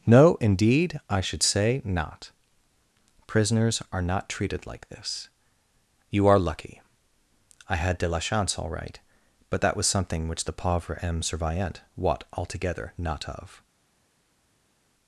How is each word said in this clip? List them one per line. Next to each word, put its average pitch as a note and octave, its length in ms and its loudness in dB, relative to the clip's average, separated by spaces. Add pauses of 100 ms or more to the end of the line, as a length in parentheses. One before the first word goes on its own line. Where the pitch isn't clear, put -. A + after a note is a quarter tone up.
No C3 340 10
indeed, A#2+ 600 2 (100)
I G2 120 0
should - 220 -4
say A2+ 420 2
not. F2+ 460 -4 (960)
Prisoners A2 540 2 (100)
are F#2 100 -2
not F2+ 280 -2
treated - 360 -6
like - 240 -14
this. - 400 -12 (800)
You G2+ 180 4
are G2+ 120 8
lucky." - 420 -6 (880)
I F#2+ 60 0
had F2 240 -2
de F2 100 -2
la E2 100 -2
chance G#2 400 -2
all E2+ 100 -8
right, D#2+ 300 -12 (500)
but F#2 120 -2
that - 160 2
was G2+ 100 -2
something E2+ 400 -2
which E2 160 -6
the D#2+ 100 -6
pauvre F2 480 -4
M. E2 200 -4
Surveillant E2 560 -4 (180)
wot F2 300 -2 (100)
altogether F2 640 -6
not E2 320 -6
of. - 320 -16 (1500)